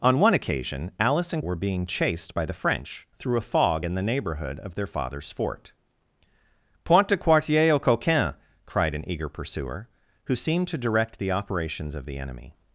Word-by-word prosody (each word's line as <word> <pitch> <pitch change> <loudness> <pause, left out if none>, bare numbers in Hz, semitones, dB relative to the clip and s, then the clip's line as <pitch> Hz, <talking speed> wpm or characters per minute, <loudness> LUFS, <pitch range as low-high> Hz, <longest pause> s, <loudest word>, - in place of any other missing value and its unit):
On 130 +1 +6
one - - +7
occasion 70 +6 -2
Alice 145 +10 +2
and 155 -3 -2
Were 90 - -3
being 90 +1 -2
chased 85 -2 -1
by - - -1
the - - -6
French - - -2
through 120 -1 -1
a - - 0
fog 80 -5 +2
in 85 0 -2
the 95 - -2
neighborhood 80 - -3
of 95 - -10
their 100 +2 -4
father's 70 +2 -6
fort: - - -5 1.1
"'Point 180 +4 +6
de 200 - +4
quartier 160 -1 +5
aux 145 - +5
coquins!' 120 - +3 0.3
cried 80 -1 0
an 75 - -7
eager 80 -4 -4
pursuer, 70 - -7 0.4
who 130 - 0
seemed 165 +8 +1
to - - -3
direct 115 -2 0
the 95 -1 -2
operations 85 -6 -3
of 70 -4 -8
the 70 -2 -7
enemy. 65 -3 -11
95 Hz, 185 wpm, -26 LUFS, 75-130 Hz, 1.1 s, one